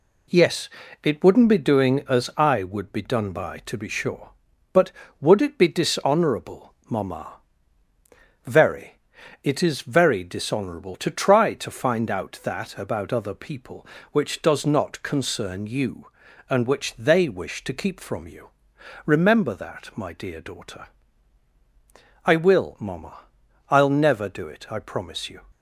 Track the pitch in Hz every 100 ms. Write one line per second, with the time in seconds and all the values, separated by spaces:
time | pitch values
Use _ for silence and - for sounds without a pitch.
0 | _ _ _ 175 147 - - - - -
1 | 156 147 185 196 226 202 135 135 131 135
2 | - 127 - - 151 120 92 104 95 113
3 | 101 120 101 90 80 - - 110 107 -
4 | 123 - - _ _ _ _ 185 185 -
5 | - _ 139 208 285 _ 170 - 156 -
6 | 139 151 165 101 - - - _ _ 117
7 | 98 80 - - _ _ _ _ _ _
8 | _ _ _ _ - 135 120 71 - _
9 | _ _ - - 147 135 175 139 - 127
10 | 170 104 90 101 - 113 95 85 92 90
11 | 170 - - 208 185 98 - - 131 113
12 | 110 98 76 - - 92 110 - 101 113
13 | 95 120 104 98 - 139 - 95 - -
14 | - 147 139 - 165 143 147 143 98 -
15 | - 147 127 - 101 92 104 127 123 -
16 | - _ - - _ 131 120 139 - -
17 | 117 180 170 92 80 - - - - -
18 | - 92 80 - - _ _ _ - -
19 | - 151 185 226 143 90 82 - - -
20 | 92 85 98 80 76 87 - - - _
21 | _ _ _ _ _ _ _ _ _ _
22 | _ _ - 165 180 185 82 - 104 87
23 | 76 - _ _ _ _ _ 143 139 143
24 | 151 113 101 - 80 73 - 107 - 117
25 | 87 - - 90 - _